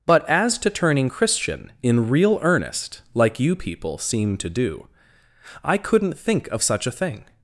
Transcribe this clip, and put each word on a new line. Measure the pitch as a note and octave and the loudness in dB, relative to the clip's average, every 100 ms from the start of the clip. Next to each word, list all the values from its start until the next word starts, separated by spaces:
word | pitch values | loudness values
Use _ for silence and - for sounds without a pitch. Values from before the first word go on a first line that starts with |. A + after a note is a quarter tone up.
But | - E3+ - | 4 2 4
as | E3 A#3 - | 0 2 0
to | G#3 | -2
turning | - E3+ C#3+ C3 | 0 2 2 0
Christian | - A3 - - C#2+ - _ | 0 0 0 -4 -8 -12 _
in | B2 A#2+ A2+ | 2 2 2
real | C#3+ G3+ G#3 | 2 4 2
earnest, | E3 E3 C#2 - - - _ | 2 0 -2 -8 -10 -16 _
like | A#2+ A2+ A2 | 2 2 2
you | C#3 F3+ | -2 0
people | - E2+ E2 D2+ | -6 -6 -8 -6
seem | - A2+ G#2 G2 | -4 -2 0 -2
to | F2+ | -4
do, | F2 A#2+ D2+ - _ _ _ _ _ - - | -2 -4 -4 -14 _ _ _ _ _ -20 -4
I | C#3+ G3+ | 0 0
couldn't | - A3 G3 D3 | 2 2 2 -2
think | - - - | -2 -2 -2
of | A2 | -4
such | - G#2+ B2+ | 0 0 -2
a | |
thing. | - F#3 G#2+ - _ | -4 -6 -6 -18 _